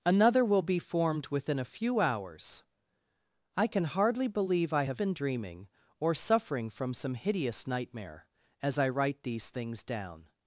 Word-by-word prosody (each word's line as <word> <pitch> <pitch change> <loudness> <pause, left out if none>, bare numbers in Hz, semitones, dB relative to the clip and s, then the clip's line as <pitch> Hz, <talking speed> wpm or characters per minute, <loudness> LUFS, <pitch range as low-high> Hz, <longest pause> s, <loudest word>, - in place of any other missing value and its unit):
Another 220 +8 +7
will 205 -5 +4
be 180 +1 +1
formed 165 -4 0
within 140 0 -1
a 130 - -3
few 230 - -1
hours. 105 - -2 0.9
I 210 +3 +4
can 205 -5 0
hardly 220 - +2
believe 185 -7 +1
I 145 -2 +3
have 135 +8 -3
been 200 -2 0
dreaming, 115 - -5 0.3
or 165 +2 +2
suffering 150 - +1
from 125 +4 -4
some 130 +1 -5
hideous 140 - -2
nightmare, 120 -10 -6 0.3
as 140 +1 -1
I 135 - +5
write 140 +1 0
these 115 -4 -5
things 115 -4 -7
down. 90 -9 -8
140 Hz, 160 wpm, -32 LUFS, 120-190 Hz, 0.9 s, Another